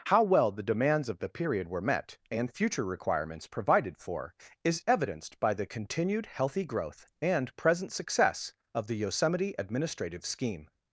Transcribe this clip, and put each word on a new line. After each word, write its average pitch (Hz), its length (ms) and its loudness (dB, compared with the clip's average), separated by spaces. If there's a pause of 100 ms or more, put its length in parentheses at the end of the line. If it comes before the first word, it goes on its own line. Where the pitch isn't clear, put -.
How 214 180 6
well 165 280 6
the 101 120 -6
demands 120 460 2
of 98 100 -6
the 95 100 -4
period 117 380 -2
were 87 140 -2
met 104 360 -2 (140)
and 120 220 -2
future 202 320 -2
requirements 80 600 -2
provided 117 520 0
for 78 360 -8 (300)
is 165 220 0
evidenced 123 540 -2
by 110 140 2
the 98 120 -2
continued 180 600 -2
healthy 139 380 -2
growth 95 420 -6 (140)
and 151 360 0
present 175 360 2
success - 600 0 (220)
of 113 120 -2
the 113 100 -2
Yosemite 160 600 0
administrative 98 680 -4
scheme. 90 460 -6 (220)